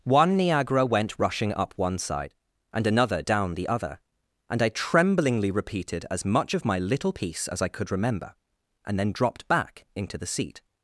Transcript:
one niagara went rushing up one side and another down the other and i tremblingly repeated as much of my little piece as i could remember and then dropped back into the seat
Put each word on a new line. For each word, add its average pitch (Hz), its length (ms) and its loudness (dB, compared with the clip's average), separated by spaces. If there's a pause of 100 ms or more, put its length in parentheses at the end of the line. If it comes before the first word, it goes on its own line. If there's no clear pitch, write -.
one 156 320 6
niagara 143 500 2
went 110 340 0
rushing 104 340 0
up - 220 -2
one 92 220 0
side 73 360 -6 (400)
and 110 140 0
another 107 340 2
down 95 360 0
the 90 120 -4
other 92 320 -4 (500)
and 117 140 0
i 113 60 4
tremblingly 147 840 2
repeated 95 580 -4
as - 160 -6
much 117 300 0
of 180 120 -2
my 95 140 0
little 123 340 -2
piece - 360 -6
as - 140 -6
i 92 80 -2
could - 220 -8
remember 101 440 -2 (500)
and 101 140 -2
then 101 140 2
dropped - 340 -2
back - 380 -2 (100)
into 98 220 -8
the 87 100 -8
seat - 340 -6 (240)